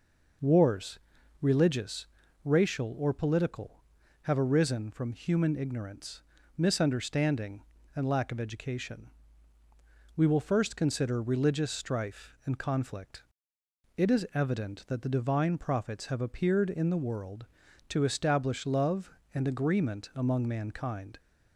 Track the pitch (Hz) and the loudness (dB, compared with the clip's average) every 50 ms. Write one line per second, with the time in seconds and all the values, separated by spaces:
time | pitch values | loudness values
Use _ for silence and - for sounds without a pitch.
0 | _ _ _ _ _ _ _ _ 139 139 156 180 170 127 104 95 - - - - | _ _ _ _ _ _ _ _ 2 6 8 8 8 6 4 -2 -8 -14 -16 -16
1 | _ _ _ - _ - - - 143 139 135 135 160 180 139 123 104 - - - | _ _ _ -20 _ -20 -10 0 2 4 6 6 6 4 4 0 -6 -6 -10 -12
2 | - _ _ _ _ _ _ _ _ 143 143 165 202 - - - 120 110 - - | -12 _ _ _ _ _ _ _ _ 2 4 4 4 2 0 -6 -6 -6 -4 -2
3 | 143 143 139 - - 147 156 170 170 165 - - 104 - - _ _ _ _ _ | 0 -2 0 0 0 2 2 2 0 -2 -4 -10 -14 -14 -16 _ _ _ _ _
4 | _ _ _ _ _ - 147 135 135 127 139 156 165 131 131 113 107 107 - - | _ _ _ _ _ 0 2 2 4 4 4 4 4 2 0 -4 -4 -8 -8 -6
5 | 123 120 113 - - - 170 165 165 156 151 135 139 135 123 117 104 98 101 - | -6 -6 -6 -6 -2 0 2 2 2 2 0 0 -4 -4 -4 -6 -8 -10 -12 -14
6 | - - - - _ _ _ - - - _ - 160 196 - - 170 143 127 120 | -16 -16 -16 -16 _ _ _ -20 -20 -14 _ 0 2 2 4 4 2 2 2 0
7 | - - - 147 147 151 147 117 107 101 98 101 - - - - - - - 147 | -4 -2 0 2 2 2 2 0 -4 -8 -10 -14 -18 -20 -20 -20 -20 -10 -6 -4
8 | 135 131 139 135 120 - 123 117 117 110 117 - - 135 123 123 - - 113 - | -2 0 0 0 -2 -2 -4 -6 -6 -6 -8 -10 -8 -8 -6 -6 -8 -10 -12 -14
9 | 107 - - - - - - - - _ _ _ _ _ - - _ - - - | -16 -20 -20 -20 -20 -20 -20 -20 -20 _ _ _ _ _ -20 -20 _ -20 -20 -20
10 | - - - - 160 156 151 151 - - 196 214 214 - - - 160 147 - - | -20 -10 0 2 4 4 4 2 2 2 2 2 2 0 -2 0 0 0 0 0
11 | 143 120 123 120 113 117 127 127 139 151 143 147 156 135 - - - - 135 117 | -2 -2 -2 -2 0 0 0 2 2 2 2 2 -4 -4 -6 -10 -6 -4 -4 -4
12 | 110 104 - - - - - _ _ 139 131 - - 147 135 131 123 - - 98 | -4 -6 -8 -14 -20 -20 -20 _ _ -6 -6 -4 -2 -2 -2 -2 -2 -4 -8 -12
13 | 95 _ - - _ _ _ _ _ _ _ _ _ _ _ _ _ _ _ - | -12 _ -20 -20 _ _ _ _ _ _ _ _ _ _ _ _ _ _ _ 0
14 | 180 196 254 226 180 - - 147 143 131 127 113 107 98 101 - - - 131 123 | 2 4 4 2 0 -2 -2 -2 0 0 0 -2 -2 -6 -8 -10 -8 -6 -6 -4
15 | - 135 131 131 117 135 139 143 156 170 175 156 - - 139 117 104 - 110 - | -2 0 0 0 0 2 2 2 2 0 0 -2 -2 -2 -2 -2 -2 -4 -10 -10
16 | - - 135 120 123 120 - - 180 180 185 202 202 180 180 160 160 170 180 170 | -6 -6 -4 -4 -4 -6 -2 0 0 2 4 2 2 0 0 0 0 2 2 0
17 | 139 120 117 104 98 92 101 110 120 - _ _ _ - - - _ _ - 156 | 0 -2 -4 -4 -6 -10 -12 -14 -14 -18 _ _ _ -20 -20 -20 _ _ 0 2
18 | 139 135 - - - 156 147 143 127 135 123 - - 139 135 135 139 156 185 196 | 2 2 0 0 0 2 2 2 2 0 -4 -2 -2 -2 0 2 2 2 0 -2
19 | 180 - - _ _ _ - 143 131 139 131 135 135 151 180 208 170 117 104 101 | -6 -12 -20 _ _ _ -4 -2 -2 0 0 0 0 2 2 2 2 0 -2 -6
20 | - - _ - 127 127 127 127 120 117 117 110 107 107 - - - 127 113 98 | -12 -12 _ -2 0 2 2 2 0 0 -2 -2 -4 -6 -6 -6 -6 -6 -6 -6
21 | 95 101 107 - _ _ _ _ _ _ _ | -10 -14 -18 -20 _ _ _ _ _ _ _